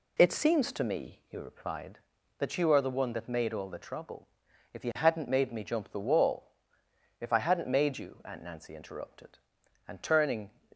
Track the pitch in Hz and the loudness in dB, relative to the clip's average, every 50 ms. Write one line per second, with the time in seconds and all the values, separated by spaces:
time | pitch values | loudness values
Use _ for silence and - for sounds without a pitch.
0 | _ _ _ - 262 - - - - 294 339 320 233 - - - 131 110 98 82 | _ _ _ 6 6 6 6 2 2 4 4 4 2 0 -2 -2 0 0 0 -4
1 | 65 67 90 _ _ _ - 98 73 64 _ - - 90 82 76 78 87 104 - | -4 -10 -14 _ _ _ -10 -10 -10 -10 _ -8 -6 -6 -6 -6 -8 -12 -14 -18
2 | _ _ _ _ _ _ _ _ 143 127 - - 175 160 151 143 127 131 127 131 | _ _ _ _ _ _ _ _ -6 -4 -2 0 4 6 6 4 4 2 0 0
3 | 131 120 110 113 107 - 120 123 120 110 110 104 98 98 92 87 - - - 151 | -2 0 -2 -6 -4 -2 0 0 0 0 -2 -4 -4 -6 -8 -10 -8 -8 -8 -8
4 | 165 - 98 - - _ _ _ _ _ _ _ _ _ - 113 - 120 113 - | -8 -10 -12 -14 -14 _ _ _ _ _ _ _ _ _ -14 -6 -4 -4 -4 4
5 | 156 165 165 170 139 - 131 135 135 113 120 113 101 - 123 110 98 - - 101 | 4 4 4 4 -2 0 2 2 2 0 -2 -8 -4 -4 -4 -4 -4 -4 -6 -4
6 | 101 117 151 165 131 80 60 - - _ _ _ _ _ _ _ _ _ _ _ | 0 2 4 4 4 4 2 -2 -10 _ _ _ _ _ _ _ _ _ _ _
7 | _ _ _ _ 117 - 113 113 113 160 180 175 147 - 127 139 151 147 139 - | _ _ _ _ -4 0 0 0 2 2 0 0 0 0 2 2 2 0 -2 -6
8 | 98 92 - - - - 98 - - 87 85 80 - - 78 78 76 - 82 76 | -10 -12 -12 -14 -12 -12 -12 -10 -8 -10 -10 -10 -12 -14 -14 -14 -12 -10 -10 -10
9 | - - _ - - - - _ _ _ _ _ _ _ _ _ _ - 98 90 | -10 -10 _ -20 -20 -20 -20 _ _ _ _ _ _ _ _ _ _ -14 -14 -12
10 | - - 160 156 151 147 123 110 107 95 _ _ _ _ - | -2 2 2 2 4 2 0 -4 -6 -10 _ _ _ _ -20